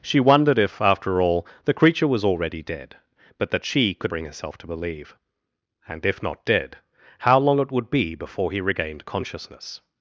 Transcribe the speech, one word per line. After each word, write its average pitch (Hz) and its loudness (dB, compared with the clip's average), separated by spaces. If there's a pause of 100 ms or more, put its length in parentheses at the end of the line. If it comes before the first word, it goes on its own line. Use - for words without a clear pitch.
She - 0
wondered 139 6
if, 104 0
after 95 2
all, 87 2 (200)
the 147 0
creature 160 4
was 120 0
already 82 -2
dead, 76 -12 (420)
but - -6
that - -4
she 117 0
could 90 -6
bring 82 -6
herself 76 -12
to - -18
believe 82 -8 (720)
and 80 -10
if 98 -2
not - -8
dead 87 0 (440)
how 127 6
long 139 4
it 135 -2
would 120 -2
be 95 0
before 80 -6
he 98 -4
regained 82 -4
consciousness. - -10 (200)